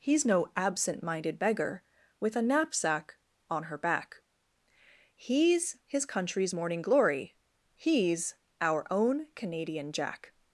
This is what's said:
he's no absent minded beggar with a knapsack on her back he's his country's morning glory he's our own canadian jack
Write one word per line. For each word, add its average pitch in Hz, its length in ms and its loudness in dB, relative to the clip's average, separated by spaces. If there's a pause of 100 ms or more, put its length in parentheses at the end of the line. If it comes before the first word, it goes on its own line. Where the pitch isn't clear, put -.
he's 294 220 2
no 190 300 4
absent 185 480 -2
minded 160 340 -4
beggar 190 460 -2 (360)
with 214 160 -2
a 240 60 0
knapsack 233 760 0 (340)
on 160 140 -4
her 156 120 -8
back - 380 -2 (1000)
he's 339 680 2
his 277 220 -4
country's 185 480 -2
morning 170 280 -4
glory 170 540 2 (400)
he's 180 600 0 (260)
our 160 280 0
own 254 460 0
canadian 160 560 -6
jack - 400 -6 (220)